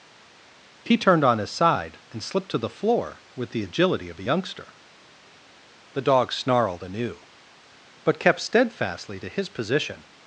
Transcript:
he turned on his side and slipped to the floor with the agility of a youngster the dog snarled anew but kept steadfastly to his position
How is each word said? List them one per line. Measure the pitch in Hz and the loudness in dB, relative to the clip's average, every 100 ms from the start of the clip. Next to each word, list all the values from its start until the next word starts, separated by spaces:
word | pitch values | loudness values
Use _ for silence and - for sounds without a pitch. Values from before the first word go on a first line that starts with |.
| - - - - - - - - - | -20 -20 -20 -20 -20 -20 -20 -20 0
he | 233 | 4
turned | - 170 | 6 6
on | 139 113 | 6 4
his | 98 | -2
side | - 170 123 82 - - | 2 2 2 -4 -14 -16
and | 110 | -14
slipped | - 190 190 | -6 -6 -4
to | 131 | -6
the | 110 | -6
floor | - 208 226 78 - - | -4 -2 0 -2 -12 -18
with | - 120 | -10 -6
the | 117 | -6
agility | 98 - 180 110 87 | -4 0 0 0 -6
of | 85 | -8
a | 98 | -2
youngster | 165 185 - - - - - - - - - - - - - - | -2 -4 -14 -18 -20 -20 -20 -20 -20 -20 -20 -20 -20 -20 -20 -10
the | 139 | -2
dog | 123 131 113 | 2 2 2
snarled | - 135 123 107 87 | -2 2 2 2 -4
anew | 92 101 120 - - - - - - - - - | -8 -6 -6 -8 -20 -20 -20 -20 -20 -20 -20 -2
but | - 156 | -2 4
kept | 180 - | 2 2
steadfastly | - 220 247 - 101 87 - 95 | 2 2 2 0 -6 -6 -10 -10
to | 95 | -6
his | - 190 | -6 -6
position | - 107 143 - - - - | -6 -2 -2 -2 -10 -18 -20